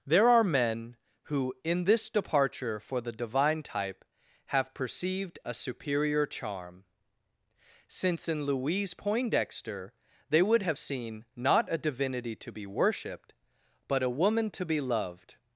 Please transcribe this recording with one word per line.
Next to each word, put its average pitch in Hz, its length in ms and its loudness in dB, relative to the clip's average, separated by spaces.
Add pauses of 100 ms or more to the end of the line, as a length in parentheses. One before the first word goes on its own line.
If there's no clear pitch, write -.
There 185 220 6
are 240 160 8
men, 120 540 0 (260)
who, 135 300 -2 (100)
in 175 200 0
this 214 260 2
departure 135 720 0
for 127 220 -4
the 117 100 -6
divine 131 500 0
type, 98 420 -6 (440)
have 135 260 0
perceived 185 720 -4
a 123 80 -6
superior 147 720 0
charm: 92 600 -8 (1000)
since - 400 0
in 151 180 0
Louise 143 500 0
Poindexter 131 1000 -2 (360)
they 156 120 6
would 214 220 4
have 170 180 -2
seen 113 480 -4 (100)
not 160 380 2
a 160 60 0
divinity 127 560 -2
to - 180 -12
be 101 140 -8
worshipped, 107 680 -2 (540)
but 135 160 2
a 127 60 2
woman 208 420 2
to 185 140 -4
be 156 160 0
loved. 107 560 -4 (180)